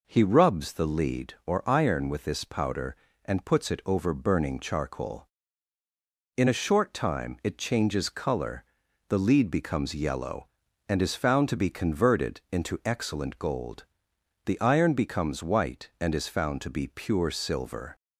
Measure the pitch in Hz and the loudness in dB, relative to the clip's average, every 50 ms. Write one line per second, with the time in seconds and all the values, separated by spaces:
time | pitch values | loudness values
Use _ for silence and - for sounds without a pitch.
0 | _ _ - 120 107 92 104 151 185 175 98 78 69 - - - 82 78 76 80 | _ _ 4 4 4 6 8 6 6 6 4 0 -6 -6 -4 -2 -2 0 2 0
1 | 80 65 64 64 64 - - _ _ - 87 95 - - 131 151 160 123 85 69 | 0 0 0 -4 -8 -10 -16 _ _ -2 -2 -2 0 2 2 4 4 2 2 0
2 | 69 69 73 78 - 78 73 - - _ - - 76 65 64 69 65 65 - _ | 0 -2 -4 -4 -4 -4 -4 -4 -6 _ -6 -4 -4 -2 -4 -4 -6 -8 -10 _
3 | _ _ _ _ _ - 98 90 - - 160 151 - - 87 - _ 95 95 90 | _ _ _ _ _ -4 -4 -2 0 0 0 0 0 -2 -6 -4 _ -2 -2 0
4 | 80 90 78 67 67 101 95 85 76 69 65 64 - - - 78 71 - - - | 0 -2 -4 -2 0 2 2 2 2 0 -4 -6 -6 -4 -4 -4 -4 -6 -6 -8
5 | 58 53 55 - - _ _ _ _ _ _ _ _ _ _ _ _ _ _ _ | -8 -8 -8 -12 -14 _ _ _ _ _ _ _ _ _ _ _ _ _ _ _
6 | _ _ _ _ _ _ _ - 127 131 117 - - - 202 208 202 - - - | _ _ _ _ _ _ _ 2 2 2 2 0 0 2 2 2 2 0 -4 -4
7 | - 95 73 65 60 62 62 - - 107 - - - - 127 113 107 104 95 98 | -2 -2 -2 -2 -4 -6 -10 -4 -6 -6 -4 -4 -4 0 2 4 4 4 2 0
8 | 85 - _ - - 139 127 95 69 57 60 69 _ _ _ _ _ _ _ _ | -2 -2 _ -4 -2 -2 -2 0 -2 -4 -6 -10 _ _ _ _ _ _ _ _
9 | _ _ 107 98 95 104 139 147 123 85 - 80 - - - 78 71 67 - 73 | _ _ 0 2 4 4 4 4 4 2 0 -4 -2 -2 -2 -2 -2 -2 -4 -4
10 | 73 73 67 65 64 67 - - - _ _ _ _ _ _ _ _ - 101 92 | -2 -2 -2 -4 -6 -6 -8 -10 -12 _ _ _ _ _ _ _ _ -2 2 2
11 | 92 87 - - - 123 127 143 143 - - 87 95 87 - - 95 82 76 71 | 2 0 0 0 2 2 4 4 2 2 0 0 0 -2 -2 0 -2 0 2 4
12 | 107 127 120 85 65 58 - - _ _ - 90 82 - - - _ 110 117 - | 4 4 4 4 0 -4 -4 -10 _ _ -4 -2 -2 -2 -6 -4 _ -4 -4 -4
13 | - - - 73 69 67 - _ - 80 69 64 60 60 57 - - _ _ _ | -6 -8 -6 -4 -6 -6 -6 _ -4 -4 -4 -4 -6 -10 -12 -16 -20 _ _ _
14 | _ _ _ _ _ _ _ _ _ - - - 107 120 139 156 170 170 143 113 | _ _ _ _ _ _ _ _ _ -4 -2 2 2 2 4 4 4 4 2 2
15 | 107 - - - 85 76 69 - - 80 101 110 87 67 - _ - - _ _ | 0 0 0 -2 -2 -2 -2 -4 -2 0 2 2 2 0 -4 _ -18 -20 _ _
16 | 85 85 80 76 - - - 95 80 76 71 67 - 71 65 71 69 64 _ - | -2 0 0 0 -2 -2 -2 -2 -2 0 -2 -4 -6 -6 -6 -6 -6 -6 _ -12
17 | - - 110 92 87 78 - - - - 80 67 64 64 60 55 - - - _ | -4 -2 0 0 0 0 -2 -4 -4 -4 -4 -4 -4 -6 -8 -10 -12 -12 -16 _
18 | _ _ _ | _ _ _